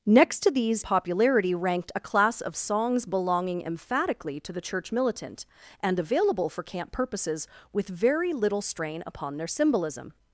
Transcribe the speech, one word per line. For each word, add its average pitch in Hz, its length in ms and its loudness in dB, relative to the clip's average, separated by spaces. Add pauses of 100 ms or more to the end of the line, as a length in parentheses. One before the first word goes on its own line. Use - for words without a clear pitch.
Next 240 360 6
to 370 120 4
these 226 300 0
popularity 190 720 2
ranked 180 420 -2
a - 40 -2
class 214 420 0
of 175 120 -6
songs 233 520 -2
belonging 180 560 0
emphatically 165 800 -4
to - 120 -12
the 175 80 -6
Church - 320 -6
Militant, 220 540 -2 (360)
and 185 160 2
available 185 520 0
for - 120 -8
camp - 300 -10
purposes 185 560 -4 (240)
with 208 160 -2
very 285 460 2
little 208 260 0
strain 160 460 -8
upon 143 320 -8
their 165 100 -6
symbolism. 165 640 0 (220)